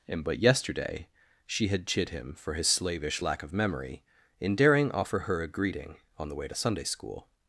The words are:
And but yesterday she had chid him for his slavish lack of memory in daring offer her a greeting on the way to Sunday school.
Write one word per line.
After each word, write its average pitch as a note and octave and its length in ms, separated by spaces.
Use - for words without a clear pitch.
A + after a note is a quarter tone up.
And E2 160
but D2 160
yesterday G2 680
she - 220
had F#2+ 200
chid - 220
him B1+ 280
for - 160
his D#2+ 140
slavish E2+ 560
lack D#2 220
of D2 100
memory C#2 500
in G2+ 160
daring C#3+ 360
offer G2 280
her F2 220
a E2 60
greeting E2 480
on D2+ 120
the C#2+ 60
way D2 120
to - 80
Sunday F#2+ 280
school. - 460